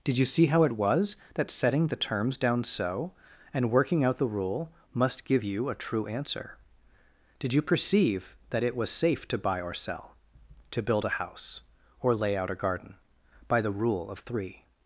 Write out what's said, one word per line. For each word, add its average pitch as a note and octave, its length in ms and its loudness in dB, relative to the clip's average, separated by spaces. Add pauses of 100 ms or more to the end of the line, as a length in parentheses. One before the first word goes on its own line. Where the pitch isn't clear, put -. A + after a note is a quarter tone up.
"Did B2+ 140 0
you C3 80 4
see E3 220 6
how D#3+ 160 4
it C#3+ 100 4
was A2+ 420 2 (200)
that - 160 -2
setting C#3 360 2
the - 80 -2
terms A2 420 -2
down A#2+ 260 0
so, G#2+ 500 -4 (400)
and B2 180 0
working C#3 320 2
out B2+ 140 0
the C#3+ 100 0
rule, G#2 440 -4 (220)
must B2 320 -2
give B2 200 0
you G#2 260 -4
a A2 60 -6
true A2 300 -4
answer. - 520 -8 (800)
Did B2+ 160 -2
you D3 80 4
perceive D3+ 720 2 (140)
that A2+ 140 0
it B2 120 -2
was A2+ 140 0
safe - 380 2
to B2 100 -2
buy F#2+ 240 0
or F2 120 -6
sell, - 420 -8 (560)
to A#2 100 -2
build G#2+ 240 2
a F#2+ 40 0
house, - 500 -6 (400)
or B2 160 2
lay G#2 200 0
out F#2 140 -2
a F#2 60 -2
garden, F#2 400 -4 (520)
by A#2+ 140 2
the G#2+ 100 0
rule G2+ 380 0
of G2 100 -10
three?" G#2 500 -8 (180)